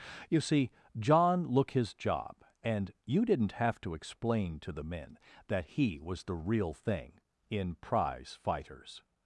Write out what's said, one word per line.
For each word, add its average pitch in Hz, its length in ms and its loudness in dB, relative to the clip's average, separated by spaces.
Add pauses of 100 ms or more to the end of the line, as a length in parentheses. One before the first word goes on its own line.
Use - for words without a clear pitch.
(280)
You 160 120 6
see, 143 300 2 (260)
John 170 480 6
look 131 260 2
his 120 220 0
job, - 440 -4 (260)
and 104 300 -2 (120)
you 175 200 2
didn't 139 280 2
have 117 280 0
to 87 120 -6
explain 98 680 -4
to - 100 -10
the 76 120 -6
men 80 340 -10 (300)
that 92 180 -2
he 104 340 0
was 85 240 -8
the 95 120 -4
real 87 380 0
thing 76 460 -6 (300)
in 90 260 -2
prize 71 680 -4
fighters. - 600 -8 (240)